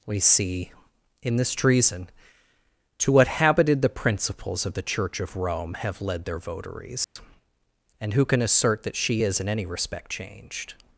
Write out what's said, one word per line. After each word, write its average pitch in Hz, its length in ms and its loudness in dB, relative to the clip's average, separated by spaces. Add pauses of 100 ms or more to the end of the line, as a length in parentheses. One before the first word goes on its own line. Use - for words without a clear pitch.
We 104 140 -2
see, 92 520 2 (500)
in 120 140 -2
this 123 180 0
treason, 120 560 2 (920)
to - 120 2
what 135 160 10
habited 156 540 4
the 131 80 2
principles - 760 -2
of 98 80 -4
the 95 80 -4
Church - 380 -4
of 92 160 -8
Rome 85 400 -4
have - 260 -6
led 90 240 -4
their 85 140 -6
votaries: - 840 -10 (800)
and 104 160 -4
who 131 100 4
can 127 160 2
assert 113 400 2
that - 140 -8
she 113 280 0
is, 98 200 0
in 95 60 -2
any 104 180 -2
respect, - 440 -8
changed? - 680 -12 (220)